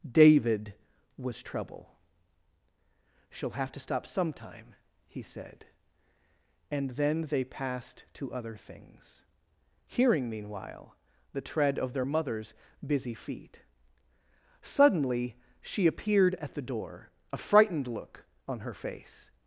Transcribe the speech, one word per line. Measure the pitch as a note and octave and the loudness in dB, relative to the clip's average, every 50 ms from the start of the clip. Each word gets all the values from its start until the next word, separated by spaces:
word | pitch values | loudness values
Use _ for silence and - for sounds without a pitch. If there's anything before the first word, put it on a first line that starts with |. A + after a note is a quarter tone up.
| - B2+ | -14 2
David | A#2 D#3 D#3 D#3 D#3 C#3 A2+ A#2 A2 G#2 G#2+ G#2+ G2 _ _ _ _ _ _ _ _ | 8 10 10 12 10 8 6 2 0 0 -2 -10 -14 _ _ _ _ _ _ _ _
was | - B2 B2+ A#2 - - | -8 -8 -6 -6 -8 -12
trouble. | - - A2+ F#2+ - - - - - _ _ _ _ _ _ _ _ _ _ _ _ _ _ _ _ _ _ _ _ _ _ _ _ _ _ _ _ | -6 -6 -6 -6 -6 -10 -16 -16 -20 _ _ _ _ _ _ _ _ _ _ _ _ _ _ _ _ _ _ _ _ _ _ _ _ _ _ _ _
"She'll | - - - B2 | -10 -6 -6 -6
have | - C#3 C3+ C3 - | -2 -4 -4 -4 -6
to | C3 | -14
stop | - - D3 B2+ - | -6 -4 -4 -4 -4
sometime," | - - G3 F3 E3 C#3+ - - G2+ - A2 A2 A#2+ G#2 _ _ _ _ _ _ | -4 -2 -2 -2 -2 -4 -6 -14 -14 -14 -16 -18 -20 -20 _ _ _ _ _ _
he | _ - C#3 | _ -12 -10
said, | A2+ - - A2+ F#2 - - - - - _ _ _ _ _ _ _ _ _ _ _ _ _ _ _ _ _ _ _ _ | -10 -10 -10 -10 -12 -12 -14 -20 -20 -20 _ _ _ _ _ _ _ _ _ _ _ _ _ _ _ _ _ _ _ _
and | D3 C#3+ C#3 C3 | -4 -4 -4 -4
then | B2 B2+ D3 D3 D#3 E3 D#3+ | -2 0 0 2 2 0 -2
they | C#3 D3+ C3+ B2+ | 0 0 -2 -2
passed | C3 - - C3+ C3 B2+ B2 - - - - - _ _ | -2 -6 -6 -4 -4 -4 -6 -8 -12 -16 -18 -20 _ _
to | - C#3+ - - | -8 -8 -6 -6
other | B2+ A2+ A#2 A2 | -6 -6 -8 -10
things, | G2+ - - - F2+ - G#2 - A#2 - - - - _ _ _ _ _ _ _ _ _ _ _ _ _ | -12 -14 -16 -16 -16 -16 -20 -20 -20 -20 -20 -20 -20 _ _ _ _ _ _ _ _ _ _ _ _ _
hearing | _ - - B3+ C4 F#3+ D3 B2+ A#2+ | _ 0 2 4 4 4 4 0 -2
meanwhile | A2 G#2+ G#2 G#2 G#2 G2+ G#2+ G#2 - - F#2+ - - _ _ _ _ _ _ _ - | -4 -6 -6 -6 -8 -8 -8 -10 -12 -14 -16 -18 -20 _ _ _ _ _ _ _ -8
the | C#3 | -8
tread | - - - D#3+ D3 C#3+ C#3 | -8 -4 0 2 2 2 2
of | C3+ B2+ B2+ B2 | 0 -2 -2 -2
their | C#3 B2+ | -4 -2
mother's | C3+ D3 D#3+ D#3+ C#3 A2+ A2 A2 - - _ - - _ _ - | 0 0 -2 0 -2 -4 -4 -6 -10 -16 _ -20 -20 _ _ -2
busy | C3+ D3 C3+ A#2+ B2 A2+ | 0 0 0 0 -4 -8
feet. | - - - B2+ - - - - - _ _ _ _ _ _ _ _ _ _ _ _ _ _ _ _ _ _ _ _ | -8 -8 -8 -8 -8 -10 -18 -20 -20 _ _ _ _ _ _ _ _ _ _ _ _ _ _ _ _ _ _ _ _
Suddenly | - - - - C#4+ C#4+ G3+ E3 C#3 B2+ B2 B2 B2 B2 - - _ _ _ _ | -14 -6 4 6 6 6 6 4 0 0 0 -2 -2 -4 -6 -12 _ _ _ _
she | - - - G3+ F#3 | -12 -6 -2 2 2
appeared | D#3+ D#3 - - G#3+ G#3 G3+ F#3+ F#3 F3 | 2 2 2 -2 2 4 6 6 4 4
at | - D3+ C#3 - | 0 -8 -8 -6
the | D3+ | -8
door, | B2+ C3 B2+ A2 F#2+ E2+ F2+ F#2 - - _ _ _ _ | -6 -4 -6 -6 -6 -8 -10 -14 -16 -20 _ _ _ _
a | - - | -10 -10
frightened | - - G3+ G#3 G#3+ G#3 F3+ D3+ B2+ B2 | -2 6 6 6 6 6 2 -4 -2 -2
look | A#2 G#2 - - - - - _ _ _ _ - | -6 -6 -8 -10 -18 -20 -20 _ _ _ _ -8
on | C3 A2+ | -8 -6
her | G#2 B2 G2+ | -6 -8 -8
face. | - - A2 G#2 G2+ - - - - - - _ _ _ | -6 -8 -8 -8 -8 -14 -16 -18 -18 -20 -20 _ _ _